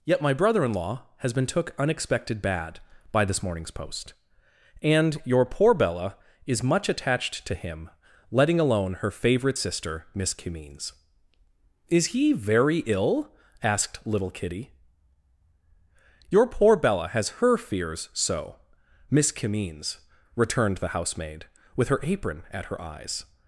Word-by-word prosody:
Yet 175 +1 +2
my 145 -2 +3
brother 210 +7 +4
in 120 - -1
law 105 +7 -5
has 130 -3 -3
been 130 0 +1
took 170 +6 -3
unexpected 140 -6 -1
bad 90 -5 -3 0.3
by 105 -1 +4
this 100 +1 -2
morning's 85 -4 -6
post. - - -10 0.7
And 155 0 +4
your 125 0 +4
poor 220 - +5
Bella 90 - -1 0.3
is 125 -4 -1
much 200 +11 +2
attached 125 -9 -1
to - - -3
him, 80 -2 -11 0.4
letting 145 +8 +5
alone 105 - +2
her 105 +3 -3
favourite 125 +6 +2
sister, 80 -2 -4
Miss 95 -2 -1
Kimmeens.' 75 -5 -10 1.0
Is 170 -1 +5
he 290 +7 +3
very 145 - +3
ill?' 115 - 0 0.3
asked 105 -1 0
little 100 -4 -2
Kitty.' 90 +9 -9 1.6
Your 205 +7 +7
poor 220 -2 +6
Bella - - +1
has - - -2
her 245 0 +6
fears 85 - -6
so. - - -1 0.5
Miss 150 +3 +5
Kimmeens,' 100 -9 -5 0.4
returned 115 -4 +2
the - - -4
housemaid, 80 -3 -5 0.3
with 125 -2 +2
her 135 - +3
apron 140 - -4
at - - -8
her - - -8
eyes. - - -7
115 Hz, 140 wpm, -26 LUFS, 90-155 Hz, 1.6 s, Your